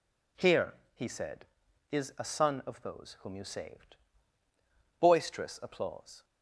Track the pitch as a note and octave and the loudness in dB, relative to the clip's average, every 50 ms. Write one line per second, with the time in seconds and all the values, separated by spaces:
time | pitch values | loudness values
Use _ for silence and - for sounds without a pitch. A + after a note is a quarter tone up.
0 | _ _ _ _ _ _ _ - - F3+ E3 C3+ F#2 C#2+ - - _ _ _ - | _ _ _ _ _ _ _ 2 6 6 6 6 4 0 -6 -18 _ _ _ -8
1 | B2+ G#2+ - - F#2 D2+ B1 - - _ _ _ _ _ _ _ _ _ - D3 | -8 -8 -6 -8 -8 -8 -8 -14 -18 _ _ _ _ _ _ _ _ _ -4 -4
2 | C3+ - - - A#2+ - - - D#3 D3 C#3 C3 - - A#2+ - - G2 - - | -4 -4 -8 -10 -8 -8 2 2 2 2 2 -2 -8 -10 -14 -10 -10 -10 -10 -10
3 | - - - - - G#2 F#2+ G2 G2+ - - G#2 D#2+ - - - - _ - _ | -16 -18 -20 -14 -12 -10 -10 -10 -10 -10 -10 -10 -10 -12 -16 -20 -20 _ -20 _
4 | _ _ _ _ _ _ _ _ _ _ _ _ _ _ _ _ _ _ _ _ | _ _ _ _ _ _ _ _ _ _ _ _ _ _ _ _ _ _ _ _
5 | D#3+ F3 E3+ D#3 - - - - E2 D2 - - - - - - G#2 E2+ - - | 8 8 8 6 4 -4 -8 -8 -8 -10 -10 -14 -14 -14 -8 -6 -6 -6 -6 -10
6 | _ - - - _ _ _ _ | _ -20 -20 -20 _ _ _ _